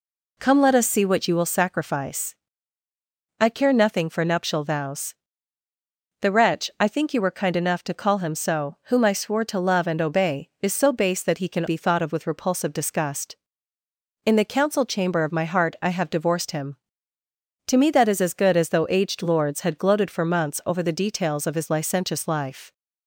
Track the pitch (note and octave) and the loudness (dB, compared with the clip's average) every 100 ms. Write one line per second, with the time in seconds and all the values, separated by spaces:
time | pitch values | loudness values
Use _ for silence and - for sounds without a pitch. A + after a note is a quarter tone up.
0 | _ _ _ _ B3 C#4 C4+ B3+ A#3 - | _ _ _ _ 4 6 6 4 4 2
1 | G3 F#3 - E3+ E3+ - F3+ - - D3 | 2 2 2 0 0 0 0 -2 -4 -6
2 | C3+ - - - _ _ _ _ _ _ | -4 -8 -10 -12 _ _ _ _ _ _
3 | _ _ _ _ A3+ - C#4 B3 G#3+ F#3+ | _ _ _ _ 0 2 2 4 4 2
4 | D#3+ - E3+ E3+ - D#3+ D3 D3 C#3 C#3+ | -2 -2 0 0 -2 -4 -2 -4 -4 -8
5 | - - _ _ _ _ _ _ _ _ | -10 -12 _ _ _ _ _ _ _ _
6 | _ _ G3+ G3+ A3 F#3+ - _ G#3+ C#4+ | _ _ 0 4 4 2 -6 _ 0 0
7 | D4+ C4 F#3+ - F#3+ F3 F3 F3 - - | -2 0 -2 -2 -2 0 0 -2 -6 -4
8 | G#3 G3+ E3+ D#3+ - D#3 C#3+ - - B3 | -2 0 -2 -4 -4 -4 -4 -10 -2 2
9 | G#3+ G3 - G#3 A3+ G3 F3+ F3+ E3+ D#3+ | 2 0 -4 -4 -2 -2 0 0 0 -2
10 | D#3+ F#3+ F#3 C#3+ - _ G3 - C#4 B3 | 0 0 0 -2 -10 _ -4 2 2 2
11 | F#3+ F#3 - E3+ F#3 F3+ E3 D#3+ F#3 E3+ | 0 0 -2 -2 -2 -4 -2 -2 0 0
12 | D#3+ D#3+ - D3+ F#3 F3+ D#3+ D#3 D3 - | 0 -4 -4 -4 -4 -2 -4 -4 -4 -4
13 | D3 C#3 - - _ _ _ _ _ _ | -4 -6 -12 -16 _ _ _ _ _ _
14 | _ _ - A3 G#3 C4+ D4 D4 A#3 - | _ _ 2 2 2 0 0 0 -2 -2
15 | F3+ F3 D#3 E3 D#3+ F#3 E3 - F3+ F3+ | 0 0 0 -2 0 0 0 -2 -4 -2
16 | E3 E3 E3+ E3+ - D#3 C#3 C#3 _ _ | -2 -2 0 -2 -4 -6 -8 -12 _ _
17 | _ _ _ _ _ _ - B3+ D4+ D4 | _ _ _ _ _ _ 0 4 4 6
18 | A3 G3 F3+ - G3 E3+ D#3+ E3+ D#3 F#3 | 4 2 -2 2 2 4 2 0 2 0
19 | G3 - E3+ D#3+ D3 C#3+ F3+ D#3 F#3 G#3 | 0 -2 0 0 0 -2 -4 0 0 2
20 | F#3+ - E3 F3 D3+ - - F3 E3+ D#3+ | 0 -2 0 0 -2 -4 -4 -2 -2 -2
21 | G#3 - E3 D3 E3 D#3 D#3+ D#3 D#3+ F#3 | -4 -2 -2 -2 -2 -4 -2 -2 0 -2
22 | F#3 D#3+ - D#3 C3+ - - _ _ _ | -2 -6 -2 -4 -4 -10 -20 _ _ _